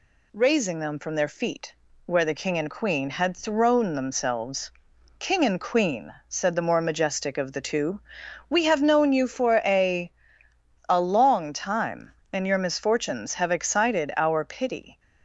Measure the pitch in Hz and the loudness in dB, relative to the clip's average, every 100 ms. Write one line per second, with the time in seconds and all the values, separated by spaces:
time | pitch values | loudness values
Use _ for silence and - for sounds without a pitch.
0 | _ _ _ 208 254 311 196 165 156 147 | _ _ _ 2 4 4 0 -4 -4 -4
1 | 165 156 147 - 165 - - _ _ - | -4 -2 -2 -2 -6 -6 -14 _ _ -18
2 | - 175 160 151 190 170 151 - 220 147 | 0 2 2 -2 -2 -2 -4 -4 -2 0
3 | 139 - 180 180 - 214 233 247 208 143 | -2 -2 -2 -2 -4 2 4 4 0 -2
4 | 131 - 131 120 120 135 - - _ _ | -4 -2 -2 -2 -6 -8 -12 -18 _ _
5 | - _ - 381 262 180 - 233 190 120 | -20 _ -2 2 2 0 0 0 0 -2
6 | 76 - _ - 185 170 170 165 165 160 | -10 -20 _ -2 0 0 2 2 2 0
7 | 156 - 147 139 135 139 - 151 147 202 | 0 0 -4 -4 -4 -6 -4 -2 -2 -6
8 | - - - - - 339 311 311 302 302 | -14 -18 -18 -18 -2 0 2 4 6 6
9 | 294 262 254 - 240 226 - 196 185 180 | 4 2 0 0 2 2 4 2 2 0
10 | 175 _ _ _ _ _ _ _ - 180 | -6 _ _ _ _ _ _ _ 0 2
11 | 180 202 269 220 151 147 196 220 151 65 | 4 4 4 4 -2 -8 -4 -2 -2 -6
12 | 57 _ _ 190 190 190 185 - 214 233 | -16 _ _ -4 0 0 0 -2 0 0
13 | - 123 104 - 175 175 - 202 233 202 | 0 -6 -6 -4 0 0 0 0 0 0
14 | 143 - 160 160 151 - 254 156 - _ | -2 0 0 0 -2 -6 -6 -6 -12 _
15 | _ _ | _ _